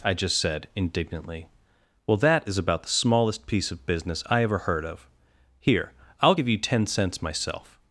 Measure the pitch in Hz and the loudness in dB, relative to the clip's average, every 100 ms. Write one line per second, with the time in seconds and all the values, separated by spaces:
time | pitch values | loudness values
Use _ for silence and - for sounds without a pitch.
0 | - 92 95 - 87 76 - - 90 87 | 0 0 0 0 -2 -4 -8 -4 -2 -2
1 | 82 82 78 82 85 _ _ _ _ _ | -4 -8 -10 -12 -14 _ _ _ _ _
2 | - 107 147 160 - 98 87 82 - - | 0 4 4 4 0 -2 0 -2 -2 0
3 | 120 117 113 104 - 104 - 85 - 85 | 2 4 2 -2 -4 -4 -2 -8 -4 -4
4 | 87 80 - 120 113 98 - 80 80 80 | -2 -8 0 2 2 0 -2 -2 -4 -12
5 | - _ _ _ _ _ - 107 - - | -18 _ _ _ _ _ 2 2 0 -12
6 | - _ 151 180 123 107 - 120 104 - | -20 _ 4 4 0 0 0 0 2 0
7 | 95 - 82 80 - - - _ _ | -2 -2 -6 -6 -6 -8 -14 _ _